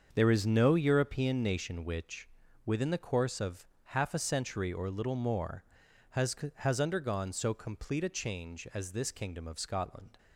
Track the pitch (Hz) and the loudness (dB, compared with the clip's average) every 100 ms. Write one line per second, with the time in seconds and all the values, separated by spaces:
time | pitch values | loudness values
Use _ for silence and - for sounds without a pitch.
0 | _ - 113 113 104 110 123 165 143 143 | _ 4 6 6 6 6 6 6 6 4
1 | 143 - 131 131 110 92 - 87 82 82 | 4 0 0 2 0 0 -4 -6 -2 -4
2 | - - - - - - - 110 139 170 | -4 -16 -16 -20 -20 -10 -2 0 0 -2
3 | - 123 127 - 98 90 - _ - 131 | 0 0 0 -2 -6 -6 -18 _ -4 -2
4 | 143 165 - 139 120 - 92 87 95 95 | 0 -2 -2 -2 -2 -2 -2 -2 -4 -2
5 | 120 127 120 107 82 92 _ - - - | -4 -2 0 0 -2 -8 _ -20 -20 -20
6 | _ 131 127 - 147 - 139 123 151 185 | _ -2 -2 -2 -10 -2 -2 0 0 0
7 | 127 98 95 92 117 110 - 104 - 143 | -2 -2 -2 -2 -2 -2 -8 -10 -4 -4
8 | 180 - 120 92 85 85 - 104 92 101 | -4 -4 -6 -6 -8 -12 -8 -8 -6 -4
9 | 131 - 98 85 82 78 - 95 90 - | -6 -6 -8 -6 -8 -8 -6 -4 -4 -8
10 | - - _ | -18 -20 _